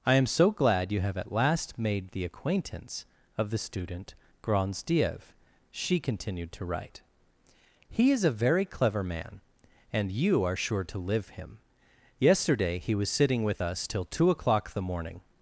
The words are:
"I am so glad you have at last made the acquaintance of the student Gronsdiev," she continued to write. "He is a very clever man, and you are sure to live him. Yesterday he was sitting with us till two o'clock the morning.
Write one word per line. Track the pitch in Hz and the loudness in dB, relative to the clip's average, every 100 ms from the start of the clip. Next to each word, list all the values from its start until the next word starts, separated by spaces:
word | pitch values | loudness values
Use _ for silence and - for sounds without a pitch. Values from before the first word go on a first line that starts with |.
"I | - | 4
am | 135 | 4
so | 127 - 185 | 4 4 4
glad | 214 131 92 92 | 6 4 4 2
you | 104 | 0
have | 98 95 | 0 -2
at | 87 | -4
last | 104 135 165 - - | 0 2 0 -4 -4
made | 110 101 92 | -2 -2 -4
the | 95 | -6
acquaintance | 87 - 143 190 - 85 - - - _ _ - | -6 -4 -2 -2 -4 -12 -12 -14 -14 _ _ -6
of | 104 | -2
the | 110 | -2
student | - 98 90 90 98 - _ _ | -4 -6 -6 -8 -10 -20 _ _
Gronsdiev," | - 101 95 98 - 170 92 85 - _ _ _ _ | 0 2 2 -4 0 2 2 -2 -18 _ _ _ _
she | - - 180 | -10 -2 0
continued | - 104 - 90 85 | 0 -4 -6 -6 -8
to | - | -8
write. | 87 87 104 - _ _ _ _ _ _ _ _ _ | -4 -4 -6 -18 _ _ _ _ _ _ _ _ _
"He | - 254 | 2 4
is | 269 | 4
a | 180 | 2
very | 110 120 175 | 2 2 2
clever | 196 - 120 104 | -2 0 0 2
man, | 92 82 - 98 _ _ - _ _ | -2 -4 -8 -16 _ _ -20 _ _
and | 110 101 | -2 -2
you | 101 190 156 | 0 2 4
are | 90 | 2
sure | 90 - 101 | -2 -2 -2
to | 90 98 | -2 -6
live | 90 110 95 | -2 -2 -2
him. | - 180 107 _ _ _ _ _ _ | -14 -14 -18 _ _ _ _ _ _
Yesterday | 147 190 - 120 90 90 | 4 4 2 2 2 0
he | - | -2
was | 104 101 | 0 0
sitting | - 139 123 | 2 2 2
with | 107 98 | 0 -2
us | 87 92 - | -4 -4 -4
till | 101 90 | -6 -6
two | - 170 | 2 2
o'clock | 175 - 107 - | 4 2 0 0
the | 107 | -6
morning. | 92 87 82 87 _ _ | -4 -4 -6 -12 _ _